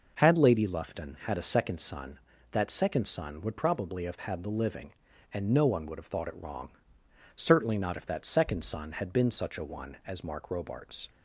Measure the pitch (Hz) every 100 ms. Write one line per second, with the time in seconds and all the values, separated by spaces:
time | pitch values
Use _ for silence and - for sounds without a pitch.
0 | _ - 156 170 139 113 104 87 78 -
1 | 73 71 - 92 - 120 - 85 - 71
2 | 67 73 _ _ _ 110 101 - 196 139
3 | 101 - 73 76 101 - 165 175 90 92
4 | 87 - - 90 98 110 110 - - _
5 | _ - _ 101 98 135 147 90 78 78
6 | - 87 80 - 76 67 - - _ _
7 | _ _ - - - 165 113 107 90 87
8 | - 80 - - 160 90 - 82 78 78
9 | 95 120 123 - 85 - 76 73 65 67
10 | - 95 85 76 - 90 76 64 - -
11 | - _